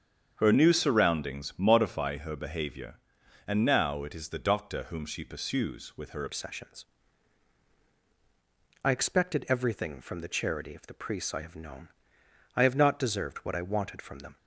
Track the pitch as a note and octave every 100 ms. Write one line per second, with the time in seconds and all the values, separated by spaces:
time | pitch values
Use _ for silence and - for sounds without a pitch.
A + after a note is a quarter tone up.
0 | _ _ _ - G#2+ A#2 D#3+ E3 D3+ A2+
1 | F2+ E2 C#2+ C2+ C#2+ - G2 A2+ G2+ -
2 | C#2+ D2 D2+ D2+ D2 E2 D2+ C2 A#1 -
3 | _ _ _ - - G#2 B2 B2+ D2+ D2
4 | D2 D#2+ D2+ D#2 G2 G#2 - D#2 C2 E2
5 | D2 - D#2 C#2+ - C3+ F#2 B1 - -
6 | D2 D2+ C#2 - - - - - - _
7 | _ _ _ _ _ _ _ _ _ _
8 | _ _ _ _ _ _ _ _ - B2+
9 | - F#3 F3 D3 - B2+ B2 G#2+ D#2+ C#2+
10 | - F2 E2 - G2+ D#2 D2 D#2 - -
11 | - G2 - D2 D#2+ D#2+ D#2 C2+ E2+ _
12 | _ _ _ _ _ - B2+ C3 D3 -
13 | A#2+ G2+ D2+ - - F2 F2+ G#2 G2 -
14 | - C#2 D#2+ C#2+